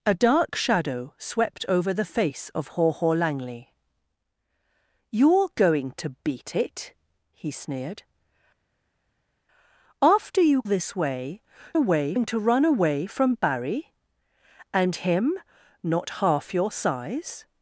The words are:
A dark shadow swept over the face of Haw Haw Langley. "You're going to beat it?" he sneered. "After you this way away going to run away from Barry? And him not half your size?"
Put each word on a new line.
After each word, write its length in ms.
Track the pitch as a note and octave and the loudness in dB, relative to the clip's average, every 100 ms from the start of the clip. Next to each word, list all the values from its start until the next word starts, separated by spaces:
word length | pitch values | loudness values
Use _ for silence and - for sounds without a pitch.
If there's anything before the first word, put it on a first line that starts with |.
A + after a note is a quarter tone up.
A 120 | - | 0
dark 400 | F#3 A#3 D4+ - | 4 4 4 0
shadow 580 | - - G3 D3+ B2 B2+ _ | -4 0 0 0 -6 -8 _
swept 440 | - A3+ A3+ - - | -6 -2 -2 -2 -2
over 240 | F3+ F3+ | 0 0
the 160 | F#3+ G#3 | -2 -2
face 400 | - E3+ - - | 0 -2 -2 -8
of 140 | - D3 | -8 -6
Haw 220 | - E3 | 0 0
Haw 220 | D#3 E3 | 2 0
Langley. 640 | E3 E3 C#3+ B2 A#2+ - _ _ _ _ _ _ _ _ _ _ _ _ _ _ | 0 0 -4 -8 -12 -18 _ _ _ _ _ _ _ _ _ _ _ _ _ _
"You're 380 | G#3+ D4 F#4+ F#4+ | 2 4 4 2
going 380 | - F#3 D#3 C3 - | 2 2 2 -2 -8
to 120 | D3+ B2+ | -10 -4
beat 320 | D#3 B2+ - | -6 -6 -6
it?" 400 | F3 B3 - - _ _ _ _ | -4 -4 -6 -18 _ _ _ _
he 200 | _ D#3 | _ -10
sneered. 500 | - - C3+ C3 G#3 _ _ _ _ _ _ _ _ _ _ _ _ _ _ _ _ _ _ _ _ | -10 -8 -8 -8 -12 _ _ _ _ _ _ _ _ _ _ _ _ _ _ _ _ _ _ _ _
"After 400 | D4 G#4 - - | 4 4 2 2
you 220 | E4 C4+ | 4 4
this 300 | G3+ G3 - | 2 -2 -2
way 480 | F#3+ D3 B2+ C3 F#3+ _ - - | -4 -2 -2 -6 -10 _ -20 -4
away 400 | D#4+ A#3 D#3+ C#3+ | 0 2 2 2
going 120 | A3 A3+ | -2 -2
to 120 | A3+ | 0
run 260 | G#3+ B3 | 2 2
away 400 | D#4+ B3+ E3 C#3+ | 4 4 2 0
from 300 | F#3+ - C4 | -6 0 0
Barry? 560 | A#3+ D#3+ C3 B2+ A#3 - _ _ _ _ _ _ _ - | 2 0 -2 -4 -6 -8 _ _ _ _ _ _ _ -4
And 220 | F#3+ F#3 | 0 0
him 480 | F3 F3+ F3 B3 F#4+ _ _ _ _ | 0 0 0 0 -4 _ _ _ _
not 380 | E3 E3 - - | -2 -2 -4 -2
half 340 | F#3+ D3 - | 0 0 -2
your 160 | F3+ G#3 | -2 -2
size?" 760 | - F#3 B2+ B2 C4 - - - _ | -2 -4 -4 -6 -8 -8 -18 -20 _